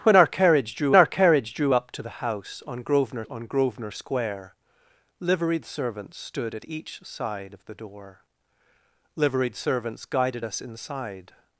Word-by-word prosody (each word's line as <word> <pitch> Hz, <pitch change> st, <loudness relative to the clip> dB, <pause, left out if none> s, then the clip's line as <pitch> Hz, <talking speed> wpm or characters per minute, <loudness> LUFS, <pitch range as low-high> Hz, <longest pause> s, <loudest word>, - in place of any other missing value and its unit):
When 215 Hz, -3 st, +7 dB
our 180 Hz, -2 st, +11 dB
carriage 150 Hz, -, +4 dB
drew 145 Hz, -, +2 dB
our 185 Hz, -3 st, +12 dB
carriage 155 Hz, -, +4 dB
drew 140 Hz, 0 st, +1 dB
up 125 Hz, 0 st, +1 dB
to -, -, -8 dB
the 115 Hz, -, -12 dB
house 110 Hz, -5 st, -5 dB
on 125 Hz, -3 st, -8 dB
Grosvenor 130 Hz, -5 st, 0 dB
on 115 Hz, -3 st, -10 dB
Grosvenor 125 Hz, -5 st, -1 dB
Square, 105 Hz, -7 st, -5 dB, 0.7 s
liveried 170 Hz, -2 st, 0 dB
servants 115 Hz, -8 st, -6 dB
stood 115 Hz, -, -6 dB
at 110 Hz, -, -9 dB
each 155 Hz, 0 st, -9 dB
side 100 Hz, -2 st, -7 dB
of 95 Hz, -1 st, -21 dB
the 110 Hz, -, -12 dB
door, 100 Hz, -3 st, -15 dB, 0.9 s
liveried 130 Hz, -6 st, 0 dB
servants 120 Hz, -1 st, -3 dB
guided 125 Hz, -3 st, -1 dB
us 110 Hz, -4 st, -4 dB
inside. 115 Hz, -, -10 dB
125 Hz, 155 wpm, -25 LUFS, 110-145 Hz, 0.9 s, our